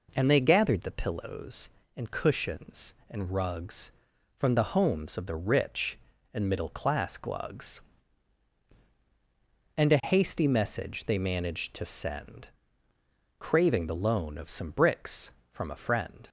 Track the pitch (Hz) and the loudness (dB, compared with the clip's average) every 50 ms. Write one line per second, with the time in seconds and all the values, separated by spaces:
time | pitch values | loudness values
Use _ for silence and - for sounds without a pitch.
0 | _ - - 139 131 135 147 143 127 139 170 202 220 - 113 90 - - - - | _ -4 0 2 4 6 6 6 8 6 6 6 6 4 2 0 0 -6 -4 -2
1 | - 98 85 87 - - 98 - - - - - - - _ _ _ _ _ - | -2 -2 -2 -4 -8 -8 -10 -10 -10 -10 -10 -10 -10 -12 _ _ _ _ _ -10
2 | 120 - - - - 160 139 - - - 78 - - - - - - - - _ | -10 -8 -8 2 2 2 2 2 -2 -4 -6 -8 -10 -14 -10 -10 -10 -10 -10 _
3 | _ _ - 107 95 90 95 95 92 90 87 85 85 - - - - - _ _ | _ _ -6 -6 -4 -2 0 0 0 0 -2 -6 -8 -8 -6 -8 -8 -8 _ _
4 | _ _ _ _ _ _ _ _ - 127 123 120 110 - - 190 202 151 90 78 | _ _ _ _ _ _ _ _ 0 4 4 4 2 2 2 2 2 2 2 0
5 | 78 - - - 92 95 82 80 90 101 123 143 - - - - - - - - | -4 -4 -6 -6 -4 -4 -6 -4 0 2 2 2 2 0 -4 -6 -6 -6 -6 -10
6 | - _ _ _ _ _ - 113 104 95 95 92 82 - - - - 135 151 139 | -20 _ _ _ _ _ -4 -2 0 0 0 0 -2 -6 -6 -2 -2 0 0 0
7 | 92 - - - - - - - - - - - - - - - - _ _ _ | -2 -4 -6 -8 -6 -6 -6 -6 -6 -8 -8 -8 -8 -8 -8 -10 -12 _ _ _
8 | _ _ _ _ _ _ _ _ _ _ _ _ _ _ - - _ _ _ _ | _ _ _ _ _ _ _ _ _ _ _ _ _ _ -20 -20 _ _ _ _
9 | _ _ _ _ _ _ _ _ _ _ _ _ _ _ _ - 151 151 151 135 | _ _ _ _ _ _ _ _ _ _ _ _ _ _ _ 2 4 6 6 4
10 | - - 190 190 185 - - - 160 139 131 113 104 - - - 85 92 95 - | 4 2 2 2 2 2 0 0 2 4 4 2 2 2 -2 -4 -6 -8 -10 -8
11 | - - 110 95 95 95 90 90 87 87 82 - - - - - - - - - | -2 -2 0 0 0 0 0 0 -2 -2 -4 -4 -6 -8 -6 -6 -2 0 0 0
12 | - 80 73 71 69 - - 113 131 - _ _ _ _ _ _ _ _ _ _ | 0 -2 -6 -6 -12 -14 -18 -18 -18 -20 _ _ _ _ _ _ _ _ _ _
13 | _ _ _ _ _ _ _ _ - - - 160 180 170 123 92 82 80 85 87 | _ _ _ _ _ _ _ _ -2 2 4 4 6 4 4 2 0 -2 -4 0
14 | 98 110 117 101 82 76 73 78 78 - - - - 80 - - 160 165 120 - | 0 0 0 0 -2 -4 -8 -10 -6 -4 -4 -4 -4 -4 0 2 2 2 2 -2
15 | - - - - - - - _ _ _ _ - 95 76 69 - - - 120 113 | -6 -4 -4 -4 -4 -8 -10 _ _ _ _ -8 -8 -8 -8 -8 -2 -2 -2 -2
16 | 90 - - - - - | -2 -6 -14 -20 -20 -20